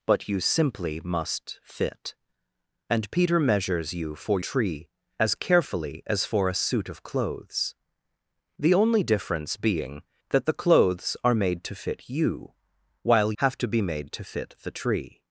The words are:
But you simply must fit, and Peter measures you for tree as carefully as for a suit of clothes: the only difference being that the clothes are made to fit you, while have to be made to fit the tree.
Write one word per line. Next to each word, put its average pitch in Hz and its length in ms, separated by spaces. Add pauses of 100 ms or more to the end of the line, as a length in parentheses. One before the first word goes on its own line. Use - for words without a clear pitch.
But 104 220
you 101 120
simply 92 640
must 85 600
fit, - 520 (760)
and 113 220
Peter 170 280
measures 95 540
you 80 220
for 98 240
tree 90 520 (280)
as 110 160
carefully 87 720
as - 180
for 98 240
a 92 60
suit - 340
of 85 140
clothes: - 720 (840)
the 170 140
only 220 280
difference 98 540
being 73 460 (280)
that 135 160
the 165 120
clothes 110 680
are 123 100
made 92 300
to - 100
fit - 320
you, 131 480 (480)
while 110 380
have 135 180
to 117 100
be 110 140
made 78 320
to - 100
fit - 400
the 90 80
tree. 92 480 (120)